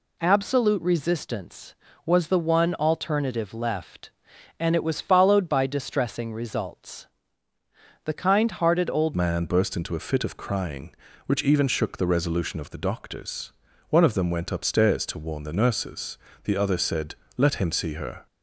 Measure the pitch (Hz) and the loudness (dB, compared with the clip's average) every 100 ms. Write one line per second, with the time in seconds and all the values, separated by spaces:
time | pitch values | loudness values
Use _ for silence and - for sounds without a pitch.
0 | _ _ 170 202 - 254 220 208 180 170 | _ _ 4 4 4 2 4 2 2 0
1 | 151 170 - 107 85 - - _ - - | 2 -2 -2 -6 -6 -16 -20 _ -20 -12
2 | - 180 165 185 165 165 170 - 156 160 | 2 2 4 0 2 2 2 2 0 0
3 | - 151 139 113 104 113 120 98 - - | -2 -2 0 -2 -6 -4 -4 -4 -8 -20
4 | - _ _ - - _ 165 170 160 156 | -20 _ _ -20 -20 _ 0 0 0 -6
5 | - 180 190 202 175 139 135 139 - 147 | 2 4 6 4 2 0 0 -2 -4 -2
6 | 123 - 113 110 117 120 92 - - - | -2 -4 -6 -6 -4 -4 -6 -10 -20 -20
7 | - _ _ _ _ _ _ _ - _ | -20 _ _ _ _ _ _ _ -20 _
8 | - 156 185 202 226 175 170 170 170 156 | -8 -2 2 4 2 2 2 2 0 0
9 | 160 135 87 85 85 90 95 90 82 82 | 0 0 0 0 2 2 2 -4 -4 -6
10 | - 131 80 - - 98 90 69 71 _ | -2 -2 -2 -6 -4 -4 -4 -6 -12 _
11 | - - - 143 135 147 135 - 107 - | -20 -18 -4 0 4 4 2 0 -2 0
12 | 90 87 85 82 82 82 73 80 92 117 | 0 2 2 -2 -2 -6 -8 -6 -4 -6
13 | - 55 - - - _ _ _ _ 160 | -10 -12 -12 -12 -14 _ _ _ _ 4
14 | 160 104 87 85 85 95 - - 107 69 | 4 2 0 -2 -2 -4 -2 2 4 2
15 | - 78 80 78 73 85 120 - - - | -4 -6 -6 -6 -4 0 2 0 -8 -10
16 | - - - - - 98 101 90 - 80 | -12 -14 -20 -8 -2 0 2 0 0 -2
17 | 76 - _ - 139 - 90 - 82 76 | -4 -10 _ 0 0 2 -2 -2 -6 -6
18 | 67 - _ _ | -8 -10 _ _